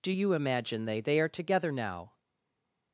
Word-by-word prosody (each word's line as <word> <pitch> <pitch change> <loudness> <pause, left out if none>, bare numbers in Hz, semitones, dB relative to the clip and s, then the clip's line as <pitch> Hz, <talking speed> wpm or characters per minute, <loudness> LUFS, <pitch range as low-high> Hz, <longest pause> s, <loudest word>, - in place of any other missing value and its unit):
"Do 185 - 0
you 190 +1 +2
imagine 125 -7 -1
they 110 0 -2
they 145 +7 +2
are 160 +1 +4
together 180 -1 0
now? 100 -10 -6
145 Hz, 165 wpm, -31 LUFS, 110-180 Hz, -, are